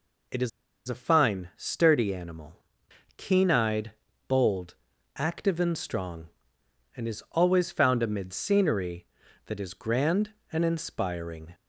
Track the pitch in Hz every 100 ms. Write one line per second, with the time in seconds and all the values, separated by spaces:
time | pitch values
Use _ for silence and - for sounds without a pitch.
0 | _ _ _ 127 123 _ _ _ - 117
1 | - 160 127 98 87 _ - - 165 151
2 | 104 92 85 80 78 82 _ _ _ -
3 | _ - - 185 190 135 113 107 107 _
4 | _ _ _ 131 120 95 90 - _ _
5 | _ - 151 - 202 165 175 165 - 107
6 | 92 82 82 _ _ _ _ _ _ -
7 | 113 107 - 165 180 185 175 - 131 127
8 | 113 104 92 - - 202 180 104 90 87
9 | _ _ _ _ - 101 92 - 110 120
10 | 147 185 208 _ _ 160 170 170 - -
11 | 95 87 85 80 80 90